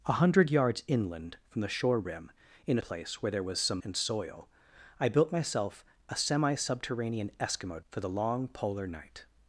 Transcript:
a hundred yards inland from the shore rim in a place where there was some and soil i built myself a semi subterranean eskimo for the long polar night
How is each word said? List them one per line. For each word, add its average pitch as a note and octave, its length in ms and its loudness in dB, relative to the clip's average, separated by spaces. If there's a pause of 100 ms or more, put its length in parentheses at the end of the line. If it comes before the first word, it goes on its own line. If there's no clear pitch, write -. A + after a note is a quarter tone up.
a C3+ 60 2
hundred F3 360 6
yards C3 380 4
inland E2+ 500 0 (120)
from A2 120 -2
the G2+ 60 0
shore B2 320 2
rim E2 320 -8 (340)
in B2 120 2
a A2+ 40 2
place - 460 -6
where A2 80 0
there G2 120 -2
was F2+ 160 -4
some F#2 240 -2
and F#2+ 120 -8
soil A2 540 -4 (500)
i C3 100 2
built D3+ 220 4
myself C3 540 -2 (240)
a B2 60 -8
semi D3 400 0
subterranean A#2 840 -4
eskimo F2+ 500 -6
for - 100 -6
the F#2+ 100 -4
long A2+ 380 -2
polar G2+ 400 -4
night - 380 -12 (220)